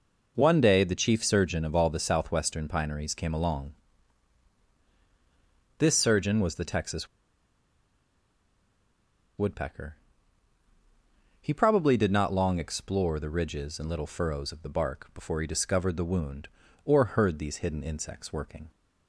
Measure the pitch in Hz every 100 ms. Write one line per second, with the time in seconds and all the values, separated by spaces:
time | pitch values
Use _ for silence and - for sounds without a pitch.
0 | _ _ _ - 147 170 117 95 92 87
1 | - 110 - 104 87 85 78 85 82 78
2 | - 80 - 80 - 85 78 80 76 73
3 | 76 - 82 80 85 71 71 - _ _
4 | _ _ _ _ _ _ _ _ _ _
5 | _ _ _ _ _ _ _ _ 156 -
6 | 117 104 101 110 90 - 87 85 - 82
7 | - _ _ _ _ _ _ _ _ _
8 | _ _ _ _ _ _ _ _ _ _
9 | _ _ _ - 101 - 69 - 73 -
10 | _ _ _ _ _ _ _ _ _ _
11 | _ _ _ _ - 147 226 214 147 120
12 | 101 101 98 95 95 90 80 - - 98
13 | 87 78 76 85 80 76 71 - 78 82
14 | 73 - 82 73 71 73 73 78 73 67
15 | - - - 80 78 82 - 95 92 85
16 | 85 92 71 69 - _ _ _ - 147
17 | 117 - 101 76 73 - 90 78 73 76
18 | - - - 80 - - 80 _ _ _